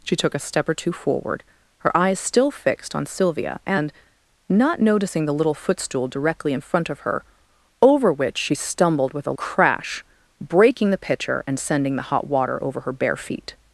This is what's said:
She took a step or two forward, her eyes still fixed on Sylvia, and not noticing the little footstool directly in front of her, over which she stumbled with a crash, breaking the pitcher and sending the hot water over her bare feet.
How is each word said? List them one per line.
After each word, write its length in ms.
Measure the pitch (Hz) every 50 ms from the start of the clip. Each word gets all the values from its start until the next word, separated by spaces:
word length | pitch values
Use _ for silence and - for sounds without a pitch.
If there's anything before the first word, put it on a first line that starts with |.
| -
She 120 | - 180
took 200 | - - 147 -
a 40 | 143
step 280 | - - - 156 143
or 60 | - 160
two 180 | - - 175
forward, 520 | 170 - - 143 135 - - - - - - _ _ _ _ _ _ _
her 160 | - - -
eyes 220 | 170 180 190 190 -
still 320 | - - - 240 262 294
fixed 440 | - - - 135 - - - - -
on 100 | 147 147
Sylvia, 540 | - - - 190 175 151 143 90 71 64 - _
and 260 | - 196 170 151 147 _ - _ _ _ _ _ _ _ _ _ -
not 300 | 185 202 254 311 339 -
noticing 460 | 220 214 214 208 202 185 - 165 156
the 80 | 147 143
little 200 | 147 156 156 151
footstool 540 | - - - 147 - - - - 131 123
directly 460 | 131 - 139 139 160 160 _ - 151 135
in 80 | 139
front 280 | - - - 175 165 -
of 120 | 143 -
her, 220 | - - - - - _ _ _ _ _ _ _ _ _ _ _
over 300 | - 262 285 285 262 190
which 260 | 143 135 135 - -
she 180 | - - - 151
stumbled 580 | - - - - - 180 170 165 143 131 135 -
with 120 | 147 -
a 80 | 139 135
crash, 680 | - - - - - 180 147 - - - - - - - _ _ _ _ _ _ _
breaking 520 | - - 170 175 214 254 262 - 220 196
the 60 | 190
pitcher 460 | - - - 139 - - - 131 131 -
and 120 | - 135 131
sending 360 | - - 160 143 139 135 135
the 140 | 131 131
hot 200 | - 147 127 -
water 340 | 147 143 131 127 127 127 - 139
over 180 | 139 131 131
her 100 | - 131
bare 240 | 131 135 135 120 -
feet. 400 | - - - - - - - - _ _ _